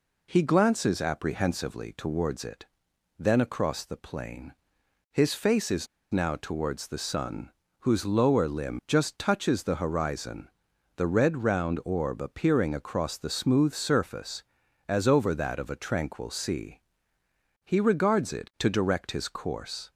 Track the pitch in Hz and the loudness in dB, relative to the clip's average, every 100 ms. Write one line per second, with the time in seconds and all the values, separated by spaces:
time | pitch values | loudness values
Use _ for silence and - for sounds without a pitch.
0 | _ _ _ 180 147 165 220 226 110 85 | _ _ _ 2 4 4 4 2 0 0
1 | 80 76 82 - 92 - 71 57 57 - | -2 -2 -4 0 0 0 -6 -8 -12 -6
2 | 80 80 82 64 58 53 - _ _ _ | -4 0 -2 -4 -10 -12 -20 _ _ _
3 | _ - 92 120 120 - 87 71 - - | _ -2 2 4 2 0 -2 -2 -10 -14
4 | - 78 58 62 69 - _ _ _ _ | -10 -8 -8 -10 -16 -18 _ _ _ _
5 | _ - 147 - 202 233 - 87 - _ | _ 2 2 2 2 2 2 -2 -2 _
6 | _ 98 85 73 - 78 76 67 - 76 | _ 0 0 -2 -4 -2 -2 -4 -8 -8
7 | - 82 64 53 64 _ _ _ 131 107 | -4 -4 -4 -8 -12 _ _ _ 0 2
8 | 101 107 131 131 80 76 67 62 - 151 | 2 2 4 4 2 -2 -6 -8 0 2
9 | 147 - - 202 - 120 - 82 85 82 | 2 -4 -2 0 0 0 0 -2 -2 0
10 | 78 71 60 55 - _ _ _ _ - | -2 -4 -8 -12 -14 _ _ _ _ -4
11 | 87 98 151 151 113 95 85 85 82 92 | 2 4 4 2 0 2 0 -2 -2 -2
12 | 73 60 69 - 160 147 82 73 - 95 | -2 -4 -8 0 2 4 2 -2 -4 -2
13 | 78 - 78 - 131 131 151 - - 139 | -2 -4 -6 -2 2 4 4 0 0 0
14 | 92 52 - - _ _ _ _ - 101 | 0 -10 -10 -14 _ _ _ _ -2 2
15 | 101 143 101 76 69 67 65 69 - 92 | 6 4 4 -2 -2 -4 -6 -8 -4 -2
16 | 73 - 60 - - 78 52 - _ _ | -2 -6 -10 -6 -4 -4 -6 -18 _ _
17 | _ _ _ _ _ _ _ 185 214 175 | _ _ _ _ _ _ _ 2 4 4
18 | 196 220 110 60 - _ 113 104 92 90 | 2 2 0 -8 -10 _ 0 2 2 0
19 | - - - - 90 57 - - - | -2 -6 -6 -6 -6 -6 -10 -14 -14